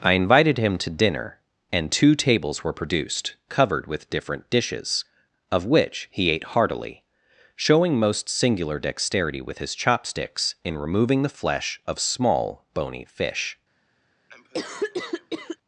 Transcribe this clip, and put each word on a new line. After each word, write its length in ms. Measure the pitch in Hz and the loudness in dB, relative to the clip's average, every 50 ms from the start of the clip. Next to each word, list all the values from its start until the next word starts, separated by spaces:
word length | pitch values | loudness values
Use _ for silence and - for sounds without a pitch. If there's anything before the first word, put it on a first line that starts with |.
| - | 4
I 100 | 92 90 | 4 4
invited 440 | 92 92 98 123 143 160 156 135 | 4 6 6 6 8 8 6 2
him 220 | 123 110 104 95 90 | 2 2 2 2 0
to 100 | - 95 | -2 -6
dinner, 480 | 82 78 110 101 78 64 57 52 - _ _ _ _ _ _ _ | 2 2 2 2 2 -2 -6 -8 -12 _ _ _ _ _ _ _
and 200 | - 87 80 73 | -2 -2 0 0
two 240 | - - 143 147 151 | 2 6 6 6 6
tables 480 | 147 - 135 117 101 76 76 73 - - | 6 4 2 2 2 2 -4 -6 -4 -6
were 100 | 80 76 | -6 -4
produced 640 | - 85 73 87 80 67 - - - - - - _ _ _ | -4 -4 -2 -2 -2 -2 -2 -6 -8 -8 -8 -14 _ _ _
covered 360 | - - 135 101 82 67 - | 2 2 2 2 2 -4 -4
with 240 | - 78 76 - _ | -6 -8 -8 -6 _
different 400 | - 78 - - 73 65 - _ | -6 -6 -4 -4 -8 -8 -4 _
dishes, 560 | - 80 - - - 55 - - - - - _ _ _ _ _ _ _ _ _ | 0 0 0 0 -8 -8 -6 -4 -4 -4 -4 _ _ _ _ _ _ _ _ _
of 160 | 98 90 87 | -2 0 2
which 400 | 110 151 151 - - - - - _ | 4 2 2 2 2 -4 -12 -14 _
he 220 | - - 92 82 | -4 0 2 2
ate 240 | 78 78 - - - | 2 0 -4 0 2
heartily, 480 | 117 110 82 71 58 57 55 - - _ _ _ _ _ _ _ _ _ _ _ | 2 2 2 0 -6 -8 -10 -12 -16 _ _ _ _ _ _ _ _ _ _ _
showing 440 | - - - 156 160 180 180 147 113 | -4 2 4 4 4 4 2 2 2
most 280 | 110 107 107 - - | 2 2 0 -2 -6
singular 520 | - - - - 123 113 87 85 76 76 73 | -6 -2 0 2 2 2 0 -2 -4 -4 -2
dexterity 640 | 69 71 - - - - - 101 87 78 69 67 | -4 -4 -4 -4 -4 -2 0 0 0 0 -4 -6
with 180 | 64 65 73 - | -8 -10 -8 -8
his 160 | 73 69 - | -8 -8 -6
chopsticks 800 | - - 127 120 110 - - - - - - _ - - - - _ _ | -2 0 0 0 0 -2 -8 -8 -8 -8 -8 _ -4 -4 -4 -4 _ _
in 160 | 90 82 73 | -6 -6 -4
removing 420 | 73 78 87 101 120 120 135 135 | -4 -2 2 2 2 2 2 0
the 80 | 139 139 | 0 -2
flesh 500 | - - - 80 71 69 - - - - _ | -4 -4 -2 -2 -2 -2 -4 -6 -8 -8 _
of 140 | - 80 - | -8 -6 -4
small, 680 | - - - - 127 117 85 64 57 50 - - _ _ _ | -4 -6 -2 0 0 0 2 0 -2 -4 -8 -12 _ _ _
bony 320 | 85 73 65 64 62 62 | -6 -6 -6 -8 -12 -16
fish. 540 | _ _ - 92 62 - - - - - _ _ _ _ _ _ _ _ _ _ _ _ _ _ _ - - _ _ _ 160 - - - - 415 415 - - - - - - _ _ - - - - 339 _ _ | _ _ -6 -6 -4 -4 -6 -8 -8 -10 _ _ _ _ _ _ _ _ _ _ _ _ _ _ _ -20 -20 _ _ _ -8 -8 -8 -6 -6 -6 -4 -4 -8 -6 -6 -8 -10 _ _ -10 -10 -8 -12 -12 _ _